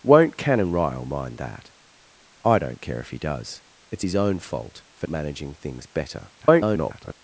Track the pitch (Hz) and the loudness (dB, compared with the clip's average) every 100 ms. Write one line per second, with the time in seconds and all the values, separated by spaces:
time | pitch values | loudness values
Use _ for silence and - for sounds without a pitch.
0 | 120 151 165 - 147 120 92 87 80 64 | 10 8 8 0 0 2 2 2 0 -2
1 | 64 71 65 58 64 50 - _ _ _ | -6 -6 -6 -10 -12 -12 -20 _ _ _
2 | _ _ _ _ 113 107 69 58 - 58 | _ _ _ _ 2 2 0 -8 -8 -8
3 | 58 62 76 67 57 - _ _ _ - | -8 -8 -6 -6 -10 -16 _ _ _ -6
4 | 95 98 101 92 - 62 57 - _ _ | -2 0 0 -2 -6 -10 -10 -18 _ _
5 | - 80 73 71 71 73 73 62 - 82 | -8 -6 -6 -8 -12 -10 -12 -12 -6 -6
6 | 69 - - _ - 165 107 107 69 - | -6 -12 -16 _ 4 4 4 0 -2 -6
7 | - - | -18 -18